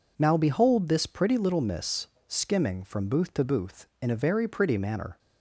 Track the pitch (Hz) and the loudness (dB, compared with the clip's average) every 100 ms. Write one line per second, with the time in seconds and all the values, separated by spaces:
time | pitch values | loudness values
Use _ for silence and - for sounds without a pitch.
0 | _ - 151 165 156 135 254 240 165 160 | _ 0 2 4 2 4 4 4 2 0
1 | - - 202 254 190 175 113 85 - - | -2 -2 0 2 0 0 0 -2 -4 -6
2 | - _ _ - - 101 127 92 95 104 | -8 _ _ -8 -2 0 0 -2 -6 -6
3 | 98 139 180 - 127 135 90 - - _ | -2 0 0 -2 0 0 -2 -12 -20 _
4 | 120 113 143 214 226 - 190 107 98 110 | -4 0 0 0 -2 -2 0 0 -2 -4
5 | 101 - _ _ | -8 -12 _ _